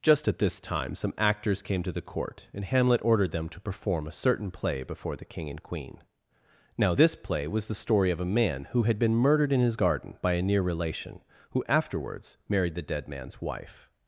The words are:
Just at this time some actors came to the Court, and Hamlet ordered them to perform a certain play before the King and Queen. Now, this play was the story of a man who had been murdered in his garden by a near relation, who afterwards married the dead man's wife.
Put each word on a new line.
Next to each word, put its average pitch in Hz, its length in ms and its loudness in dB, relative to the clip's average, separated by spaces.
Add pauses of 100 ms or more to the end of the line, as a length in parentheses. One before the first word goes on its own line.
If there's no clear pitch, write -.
Just - 260 4
at 98 120 0
this 98 200 0
time 80 360 -4
some - 220 -4
actors 107 440 0
came 92 220 -2
to 90 80 -2
the 82 100 -4
Court, - 520 -8
and 98 120 -6
Hamlet 127 380 2
ordered 101 280 4
them 82 180 -4
to - 100 -14
perform 85 480 -2
a - 100 -10
certain 110 320 0
play 73 340 -2
before 78 320 -6
the - 100 -14
King 80 240 -8
and 71 120 -10
Queen. - 420 -8 (720)
Now, 92 180 2
this 143 240 4
play 76 320 -4
was 101 180 -2
the 107 80 -4
story 101 340 2
of 87 120 0
a 90 40 -2
man 90 460 0
who 120 120 2
had 107 160 2
been 113 160 2
murdered 143 360 4
in 135 80 2
his 120 160 2
garden 80 500 0
by 90 100 2
a 90 100 2
near 98 200 4
relation, 85 580 -4 (320)
who 131 160 0
afterwards 73 720 -4 (100)
married 92 260 2
the 85 80 -4
dead 76 260 -4
man's 65 320 -10
wife. 58 520 -10 (160)